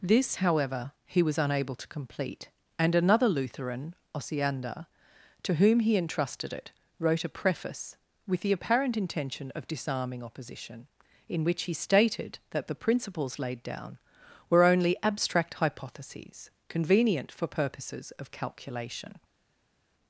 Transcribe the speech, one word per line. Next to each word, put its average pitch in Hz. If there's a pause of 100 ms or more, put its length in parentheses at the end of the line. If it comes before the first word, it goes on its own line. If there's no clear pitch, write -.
This, 220
however, 139 (140)
he 180
was 156
unable 139
to -
complete - (280)
and 165
another 208
Lutheran, 135 (200)
Osiander, 139 (560)
to 175
whom 220
he 220
entrusted -
it, - (280)
wrote 160
a 147
preface, - (300)
with 185
the 196
apparent 233
intention 143
of -
disarming 127
opposition, 120 (420)
in 160
which 175
he 175
stated - (120)
that 151
the 151
principles 190
laid 127
down 123 (540)
were 175
only 175
abstract 185
hypotheses - (180)
convenient 170
for -
purposes -
of 139
calculation. - (920)